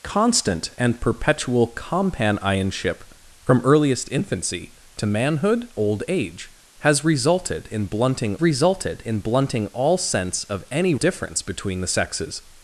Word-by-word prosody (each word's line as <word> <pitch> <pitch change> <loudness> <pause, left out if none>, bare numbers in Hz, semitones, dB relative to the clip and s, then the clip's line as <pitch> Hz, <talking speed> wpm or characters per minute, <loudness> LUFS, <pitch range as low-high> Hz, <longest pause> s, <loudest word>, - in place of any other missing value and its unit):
Constant 210 - +2
and 120 -1 +1
perpetual 125 -2 +1
compan 130 - -1
ionship, 95 0 -1 0.4
from 125 -1 +5
earliest 135 -2 +4
infancy - - -3 0.2
to - - -3
manhood 160 - 0
old 105 -1 -1
age - - -4 0.3
has 150 0 +4
resulted 165 +4 +1
in 105 -2 -3
blunting 115 0 -1
resulted 170 +3 +2
in 110 -2 -3
blunting 120 0 0
all 145 - +1
sense 95 - -1
of 100 -2 -7
any 175 +4 +2
difference 120 - -1
between 95 -2 -6
the 90 - -4
sexes. - - -2
125 Hz, 130 wpm, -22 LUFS, 105-165 Hz, 0.4 s, from